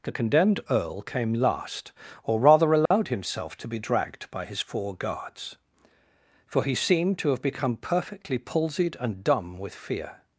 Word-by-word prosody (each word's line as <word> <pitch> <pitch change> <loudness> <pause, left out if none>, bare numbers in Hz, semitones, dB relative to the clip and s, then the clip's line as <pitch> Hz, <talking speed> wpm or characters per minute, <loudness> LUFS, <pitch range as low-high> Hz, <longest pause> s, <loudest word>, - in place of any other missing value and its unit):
The - - -5
condemned 155 - +3
earl 100 - -1
came 115 +1 -2
last, 125 +3 -1 0.3
or 115 0 0
rather 155 +4 +8
allowed 175 +7 +4
himself 95 - -4
to - - -10
be 115 0 -5
dragged 110 - -3
by - - -6
his - - -8
four 100 -1 -4
guards; - - -7 0.9
for - - 0
he 135 -2 -1
seemed 180 +4 +2
to 145 - +2
have 130 - -2
become 135 -3 -1
perfectly 180 - -3
palsied 160 +5 -1
and 105 -6 -5
dumb 90 -2 +1
with 100 -2 -9
fear. - - -8
135 Hz, 160 wpm, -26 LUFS, 115-165 Hz, 0.9 s, rather